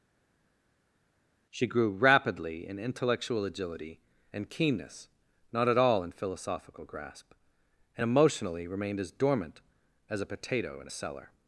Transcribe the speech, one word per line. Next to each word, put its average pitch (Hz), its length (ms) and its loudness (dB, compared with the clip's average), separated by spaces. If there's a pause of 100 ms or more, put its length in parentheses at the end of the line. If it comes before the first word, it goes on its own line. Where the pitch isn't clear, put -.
(1500)
She - 160 0
grew 113 220 2
rapidly 95 760 2
in 98 120 -8
intellectual 120 640 -2
agility 85 560 -6 (320)
and 101 160 -6
keenness, 127 600 -2 (420)
not 120 160 2
at 117 100 6
all 120 260 6
in 85 80 -6
philosophical 90 720 -6
grasp, 76 480 -14 (640)
and 120 80 -2
emotionally 117 640 4
remained 101 340 -4
as 87 120 -4
dormant 127 500 0 (480)
as 104 100 -2
a 98 60 -2
potato 92 540 -4
in 69 80 -14
a 71 40 -12
cellar. 71 440 -10 (140)